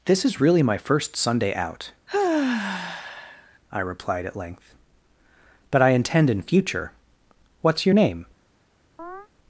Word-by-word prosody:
'This 185 +4 +3
is 255 - -1
really 165 +3 +5
my 125 - +1
first 150 +1 -2
Sunday 120 -4 0
out,' - - -7 1.8
I - - -5
replied 90 -1 -5
at - - -10
length, 90 +1 -14 1.0
'but 135 - +4
I 130 - +7
intend 135 +4 +3
in 105 -5 -1
future' 185 - -1 0.7
"'What's 160 -1 +2
your 190 +1 +5
name?' 130 - +3
135 Hz, 120 wpm, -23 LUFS, -, 1.8 s, I